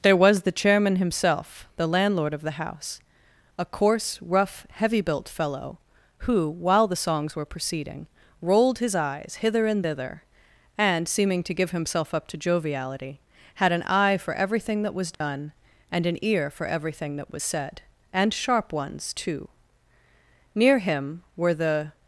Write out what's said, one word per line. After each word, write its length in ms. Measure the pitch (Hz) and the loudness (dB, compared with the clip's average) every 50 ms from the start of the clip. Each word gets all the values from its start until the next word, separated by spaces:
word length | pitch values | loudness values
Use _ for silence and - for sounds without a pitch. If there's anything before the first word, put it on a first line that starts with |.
| - | 8
There 140 | 202 196 | 6 8
was 240 | 175 185 196 208 196 | 8 8 6 6 6
the 100 | - 190 | 2 -2
chairman 440 | 175 - - 202 202 208 208 196 190 | -2 2 4 4 4 6 4 2 2
himself, 720 | 185 185 175 160 - - 175 151 - - - - - - - _ | 2 0 0 0 0 2 2 2 0 -4 -12 -18 -20 -20 -16 _
(the 100 | - 165 | -4 -2
landlord 480 | 160 170 180 196 208 202 175 151 151 151 | 0 2 2 2 2 2 0 0 -2 -4
of 80 | 147 | -4
the 160 | 151 156 139 | -6 -8 -6
house,) 460 | 156 160 175 - 151 - - - - _ _ _ _ _ _ _ _ _ _ _ - | -6 -8 -8 -8 -10 -12 -12 -12 -14 _ _ _ _ _ _ _ _ _ _ _ -8
a 60 | 175 | -8
coarse, 540 | _ - - 202 208 226 220 - - - - | _ -2 2 4 4 4 2 -2 -6 -8 -8
rough, 460 | 180 170 180 190 196 190 - - - - | -4 2 2 2 2 2 -4 -18 -20 -20
heavy 280 | - - 220 220 233 | -4 -2 0 2 2
built 300 | 220 170 175 151 - - | 2 2 0 -2 -2 -4
fellow, 500 | - - - 160 147 139 135 - 135 - - _ _ _ _ _ _ _ _ | -8 -6 -4 -4 -4 -4 -6 -10 -12 -14 -16 _ _ _ _ _ _ _ _
who, 300 | - - 240 196 160 151 | -2 0 2 2 2 0
while 380 | 160 175 170 180 190 214 226 | -4 -2 2 4 4 6 4
the 80 | 196 180 | 4 0
songs 400 | - - 175 160 151 147 151 - | -2 0 -2 0 0 -2 -4 -6
were 80 | 156 147 | -8 -8
proceeding, 640 | _ - 165 - - 170 160 147 - - 143 160 _ _ _ _ _ _ _ | _ -8 -8 -6 -6 -6 -6 -6 -8 -10 -12 -14 _ _ _ _ _ _ _
rolled 380 | 175 170 196 214 247 262 247 - | 0 4 4 6 6 4 2 0
his 160 | 233 233 196 | -2 -2 0
eyes 440 | 175 151 143 135 151 - - - - | 0 0 -2 -4 -6 -10 -14 -8 -2
hither 240 | - 226 214 233 220 | -2 0 2 2 0
and 180 | 220 214 202 | 2 0 0
thither, 420 | 180 160 151 143 127 - - - _ _ _ _ _ _ _ _ _ _ _ | 0 -2 -2 -4 -6 -8 -10 -14 _ _ _ _ _ _ _ _ _ _ _
and, 320 | - 214 196 175 165 170 - | 0 2 2 2 0 -2 -2
seeming 340 | - - 202 196 185 175 170 | 0 0 2 2 2 0 -2
to 100 | - 175 | -4 0
give 160 | - 185 170 | 0 0 0
himself 420 | - 170 160 - - 170 156 - | 0 -4 -4 -2 -2 -2 -2 -2
up 140 | - 156 - | -4 -6 -6
to 100 | - - | -6 -14
joviality, 840 | 156 - 175 175 175 156 156 143 135 131 131 135 135 131 135 139 - _ _ _ _ - - _ | -6 -2 0 0 0 0 -2 -4 -4 -6 -8 -8 -10 -12 -14 -14 -16 _ _ _ _ -20 -20 _
had 180 | - 196 180 | 0 2 2
an 80 | 170 175 - | 2 0 0
eye 340 | - 190 196 202 196 196 185 | 2 2 4 4 4 2 2
for 160 | - - - | -2 -4 -2
everything 480 | - 190 190 220 220 - - 214 208 | -2 -2 0 -2 -4 -2 -2 -2 -2
that 100 | 208 202 | -2 -4
was 180 | - 185 185 165 | -4 -4 -6 -6
done, 420 | - _ 156 147 139 139 147 151 _ _ _ _ _ _ _ _ | -6 _ -4 -4 -4 -6 -10 -12 _ _ _ _ _ _ _ _
and 140 | - 175 165 | -4 0 0
an 140 | 175 175 - | 0 -2 -2
ear 300 | - 220 214 180 143 147 | 0 0 0 0 0 -2
for 160 | - - 165 | -4 -6 -4
everything 500 | - 160 160 151 160 151 - 160 143 143 | -4 -4 -4 -4 -6 -6 -6 -8 -8 -6
that 160 | 143 - - | -8 -10 -10
was 100 | - 151 | -10 -8
said, 420 | - - - 156 139 143 - - - - _ _ _ _ | -6 -4 -4 -4 -6 -6 -10 -16 -20 -20 _ _ _ _
and 220 | - 185 196 220 208 | 0 2 2 2 0
sharp 380 | - - - 247 226 - - | -2 0 0 0 0 0 -2
ones, 420 | - 147 139 - - 147 - - - | -6 -6 -6 -6 -10 -10 -10 -10 -10
too. 340 | - - 185 160 - - - _ _ _ _ _ _ _ _ _ _ _ _ _ _ _ _ _ _ _ _ _ 208 | -6 -4 -4 -6 -6 -8 -14 _ _ _ _ _ _ _ _ _ _ _ _ _ _ _ _ _ _ _ _ _ 4
Near 220 | 233 262 277 240 | 6 6 6 4
him 420 | 180 190 156 139 139 139 156 175 _ _ _ | 2 0 0 0 -2 -6 -10 -12 _ _ _
were 180 | 170 170 175 170 | 0 0 0 2
the 400 | 151 165 160 151 151 151 151 - _ _ | 2 0 0 0 0 -2 -6 -14 _ _